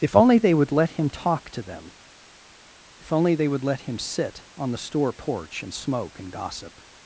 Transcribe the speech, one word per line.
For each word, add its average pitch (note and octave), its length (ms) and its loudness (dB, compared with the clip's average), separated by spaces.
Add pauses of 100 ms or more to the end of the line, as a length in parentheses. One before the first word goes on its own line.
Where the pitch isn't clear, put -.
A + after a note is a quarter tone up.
If D3+ 140 -2
only A#3 240 8
they F#3 160 4
would C#3+ 160 4
let D#3 200 2
him D3+ 180 0
talk - 420 -2
to B2 100 -10
them. F2+ 300 -14 (1080)
If - 140 -6
only E3 220 4
they D3+ 120 0
would C#3 160 -2
let C#3 180 -2
him A#2 180 -8
sit - 440 -6 (140)
on C3 140 -4
the A#2+ 60 -4
store C#3 360 -2
porch - 500 -8
and F#2+ 100 -12
smoke A#2+ 460 -6
and F#2+ 120 -14
gossip. F2+ 500 -12 (240)